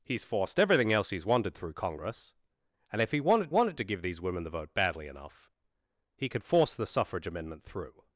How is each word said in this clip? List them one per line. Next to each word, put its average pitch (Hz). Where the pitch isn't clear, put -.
He's 120
forced 98
everything 160
else 107
he's 85
wanted 107
through 82
Congress, 85
and 107
if 113
he 147
wanted 175
wanted 185
to 117
give 95
these 87
women 90
the 80
vote 78
badly 82
enough 71
he 131
could 117
force 165
the 110
suffrage 95
amendment 80
through. -